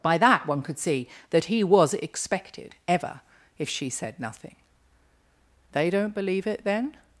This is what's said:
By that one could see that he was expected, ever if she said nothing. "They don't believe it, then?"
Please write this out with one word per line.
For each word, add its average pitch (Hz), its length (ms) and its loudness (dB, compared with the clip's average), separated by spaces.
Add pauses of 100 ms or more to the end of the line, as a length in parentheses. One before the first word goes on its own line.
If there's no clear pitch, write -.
By 165 160 2
that 214 300 4
one 143 140 -2
could - 180 -10
see 135 280 -2 (220)
that 165 160 2
he 220 180 2
was 180 320 6
expected, - 800 -8 (120)
ever 175 340 -2 (360)
if 151 120 -4
she 139 200 -6
said 113 300 -8
nothing. - 360 -12 (1160)
"They 156 180 0
don't 202 260 -2
believe 190 320 -2
it, 214 160 -6
then?" 226 340 -2 (240)